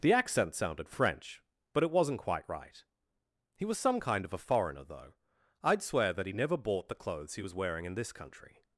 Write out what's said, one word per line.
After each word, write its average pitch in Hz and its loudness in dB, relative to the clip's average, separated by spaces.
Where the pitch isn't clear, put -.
The 160 6
accent 123 2
sounded 80 -4
French, - 0
but 151 4
it 165 2
wasn't 151 4
quite 85 -2
right. - -10
He 190 -4
was 214 -2
some 254 2
kind 101 0
of 85 -6
a 95 -6
foreigner, 82 0
though; 71 -14
I'd 196 2
swear 110 2
that 95 -2
he 92 -6
never 147 0
bought 101 -2
the - -10
clothes 76 -6
he 104 -8
was 95 -8
wearing 87 -2
in 90 -6
this 113 -4
country. - -18